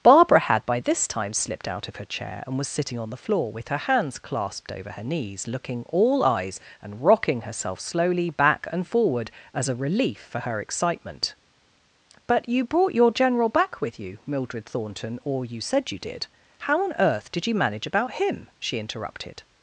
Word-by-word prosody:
Barbara 315 +8 +11
had - - +2
by - - +1
this 310 +3 +2
time 105 -3 -3
slipped 110 - -2
out - - -5
of - - -12
her - - -9
chair - - -7
and 130 0 -3
was 140 0 -2
sitting 140 -5 -3
on 110 -1 -6
the 125 - -8
floor 200 - -1
with 115 +2 -10
her 145 - -1
hands 220 - +1
clasped - - -6
over 95 +2 -9
her 100 - -11
knees, 120 - -5
looking 125 0 -6
all 240 +10 +4
eyes, 95 0 +1 0.2
and 105 +4 -12
rocking 155 - +5
herself 110 -5 -6
slowly 175 0 0
back 145 0 +4
and 175 +1 -3
forward 125 - +2 0.2
as - - -1
a 130 - 0
relief 145 - -1
for - - -4
her - - -4
excitement. - - -2 0.9
"But 240 0 +2
you 250 +2 +2
brought 350 +9 +3
your 235 0 +7
general 240 -1 +3
back 350 - +2
with 115 - -5
you, 95 -2 -10
Mildred 130 -5 -5
Thornton, 110 0 -6
or 135 -3 -2
you 115 -1 -10
said 270 - 0
you - - -8
did. 485 +2 -6 0.3
How 295 +5 +2
on 370 - -3
earth 165 - +2
did 175 -1 -4
you 230 - +1
manage 110 - 0
about 220 +6 0
him?" 395 0 -2
she - - -3
interrupted. - - -9
145 Hz, 195 wpm, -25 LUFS, -, 0.9 s, Barbara